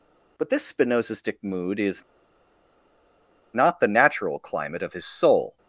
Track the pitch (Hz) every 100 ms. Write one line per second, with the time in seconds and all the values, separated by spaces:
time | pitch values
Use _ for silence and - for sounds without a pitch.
0 | _ _ _ _ - 294 - - 127 120
1 | 113 110 - - 101 92 90 104 101 90
2 | _ _ _ _ _ _ _ _ _ _
3 | _ _ _ _ _ 117 160 - 113 107
4 | 147 - 92 73 - 82 73 82 87 90
5 | - - 160 98 58 _